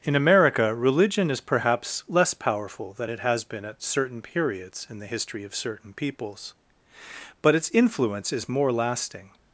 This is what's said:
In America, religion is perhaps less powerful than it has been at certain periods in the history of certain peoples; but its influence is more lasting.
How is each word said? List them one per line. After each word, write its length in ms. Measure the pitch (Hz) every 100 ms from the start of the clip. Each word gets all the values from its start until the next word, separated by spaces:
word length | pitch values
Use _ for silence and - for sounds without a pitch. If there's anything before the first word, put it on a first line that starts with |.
In 120 | -
America, 580 | 143 147 196 156 - 110
religion 560 | 117 127 139 208 208 170
is 120 | 127
perhaps 600 | - 123 120 120 - - -
less 260 | 170 180
powerful 600 | - - 107 104 - 98
than 180 | 98 117
it 100 | 117
has 240 | 123 117
been 220 | 113 110
at 180 | 104 110
certain 400 | - 143 131 117
periods 680 | - 175 151 95 92 - -
in 80 | 107
the 80 | 104
history 380 | 117 - 107
of 100 | 101
certain 380 | - 123 107 101
peoples; 640 | 98 143 - 107 98 - _ _ _ _ - - - - _
but 140 | 151
its 160 | 156 -
influence 640 | 226 240 - 117 101 -
is 160 | 127 -
more 240 | 131 139
lasting. 580 | 117 117 123 - 101 95 _ _